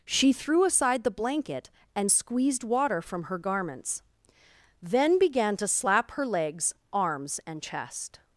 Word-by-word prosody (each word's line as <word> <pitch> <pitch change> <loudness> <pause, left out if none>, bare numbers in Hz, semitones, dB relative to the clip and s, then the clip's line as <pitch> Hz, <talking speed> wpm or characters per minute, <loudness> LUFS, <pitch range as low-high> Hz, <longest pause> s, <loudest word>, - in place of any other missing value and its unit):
She 270 0 +5
threw 310 +8 +2
aside 265 -9 +3
the 250 - 0
blanket 225 - -5 0.3
and 200 0 +2
squeezed 250 +5 +3
water 245 -4 0
from 175 0 -9
her 185 -1 -6
garments, 180 - -4 0.8
then 275 - +3
began 250 - +2
to 205 - -3
slap 195 +4 +3
her 285 -2 -3
legs, 165 - -1 0.2
arms, 150 -8 -2
and 160 -2 -11
chest. - - -9
210 Hz, 145 wpm, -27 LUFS, 175-265 Hz, 0.8 s, She